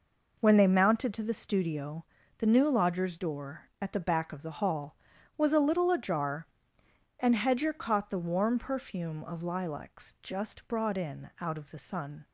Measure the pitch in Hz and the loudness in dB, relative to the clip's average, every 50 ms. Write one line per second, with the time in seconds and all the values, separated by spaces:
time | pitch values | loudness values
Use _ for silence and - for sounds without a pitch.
0 | _ _ _ _ _ _ _ _ - 214 208 208 202 185 185 190 190 208 226 - | _ _ _ _ _ _ _ _ 4 6 8 8 8 6 6 6 6 4 4 2
1 | - 240 196 - 214 220 226 - - - 208 190 180 165 156 147 139 147 151 165 | 0 -4 -2 -4 -4 -4 -4 -6 -4 -2 0 0 0 0 -4 -4 -6 -6 -8 -10
2 | - _ _ _ _ _ _ _ 220 214 226 254 285 302 269 220 180 175 170 180 | -12 _ _ _ _ _ _ _ 2 4 4 6 4 4 4 4 2 2 2 0
3 | 185 185 170 165 - 165 147 143 143 139 151 - - _ _ _ 202 196 - 202 | -2 -2 -2 -4 -4 -4 -4 -4 -8 -10 -12 -16 -20 _ _ _ -8 -4 -4 -2
4 | 165 - 170 160 160 - - 143 147 160 151 - 208 190 160 147 147 147 _ _ | 0 2 0 0 0 -4 -10 -10 -10 -10 -4 -2 -2 0 0 -2 -6 -10 _ _
5 | _ _ _ - _ _ _ - 302 294 294 302 285 285 330 349 349 349 359 277 | _ _ _ -20 _ _ _ 2 2 4 4 4 4 4 2 2 2 2 2 0
6 | - - 170 151 143 139 139 156 165 _ _ _ _ _ _ _ _ _ _ _ | 0 -2 -2 -2 -2 -4 -4 -8 -12 _ _ _ _ _ _ _ _ _ _ _
7 | _ _ _ - - 240 240 208 202 269 254 240 294 311 302 - - 220 220 202 | _ _ _ 0 2 2 2 4 2 2 2 2 0 -2 -2 -4 -2 0 0 0
8 | 202 _ 208 180 170 170 170 185 202 226 247 233 - - 269 262 - - - 180 | 0 _ -6 -4 -2 -2 0 0 2 2 0 -2 -2 -4 -4 -4 -6 -8 -8 -6
9 | 170 165 156 156 - - 170 160 170 175 175 185 185 165 147 147 - - _ - | -6 -6 -6 -8 -8 -8 -8 -6 -6 -4 -4 -4 -4 -4 -6 -6 -10 -14 _ -18
10 | - - - _ - - - 190 214 - - - _ _ 233 220 220 214 196 190 | -18 -18 -18 _ -12 -8 -6 -6 -6 -6 -8 -16 _ _ -4 -2 -2 -2 -2 -2
11 | 175 147 139 139 135 - _ - 175 170 156 156 147 - - 147 - - - 139 | -4 -6 -6 -10 -14 -16 _ -8 -6 -6 -6 -6 -8 -12 -14 -14 -10 -6 -6 -6
12 | 143 143 147 151 151 _ | -6 -6 -10 -14 -16 _